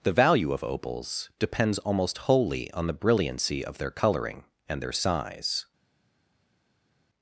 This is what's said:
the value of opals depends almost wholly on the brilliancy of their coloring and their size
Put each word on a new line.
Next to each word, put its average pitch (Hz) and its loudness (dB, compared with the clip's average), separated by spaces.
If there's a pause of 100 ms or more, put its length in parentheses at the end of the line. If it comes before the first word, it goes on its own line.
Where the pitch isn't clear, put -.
the 98 2
value 120 4
of 67 -2
opals 60 -6
depends 107 0
almost 98 -2
wholly 107 2
on 85 -2
the 80 -2
brilliancy 78 0
of - -10
their 69 -4
coloring 60 0 (220)
and 71 -4
their 64 -6
size - -4 (1500)